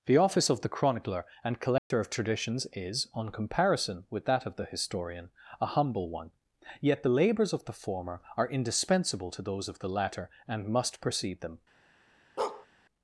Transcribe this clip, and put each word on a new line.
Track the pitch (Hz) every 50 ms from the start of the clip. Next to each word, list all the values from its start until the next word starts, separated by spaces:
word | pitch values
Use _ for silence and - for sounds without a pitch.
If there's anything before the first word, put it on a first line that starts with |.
| _
The | - 127
office | 147 185 196 - 185 160 -
of | 135 113
the | - 131
chronicler | - - - 139 123 113 - 110 95 87 - - - - -
and | 120 120 -
collector | - 131 120 110 _ _ - 117
of | 101 -
traditions | - - 110 110 110 104 - 117 113 131 - - -
is, | 101 92 90 104 127 - - -
on | 117 110 104
comparison | - - 107 101 - - 180 196 170 123 - - 98 87 98 _
with | - 101 -
that | - 131 123 -
of | 107 -
the | - 98
historian, | - 92 90 - - - 92 87 87 87 87 87 92 _ _ - - - -
a | -
humble | - - - 147 139 110 101 90 82
one; | 82 82 82 82 _ _ _ _ _ _ - - - -
yet | - 139 113 - -
the |
labours | 131 123 135 170 220 233 226 214 -
of | - - -
the | - 110
former | - - 107 95 92 90 90 90 87 _ - -
are | - 120 -
indispensable | 143 131 123 117 117 - - - 190 185 170 - - 98 92 90
to | - -
those | 95 104 98 98 95
of | - 92 -
the | - 95
latter, | 95 101 98 95 - - 90 - - - -
and | - 117 110 98 107
must | 110 123 127 - - -
precede | - - - - - 98 90 -
them. | - 85 82 80 _ _ _ _ _ _ _ _ _ _ _ _ _ _ _ - 427 - - - - _ _ _ _ _ _ _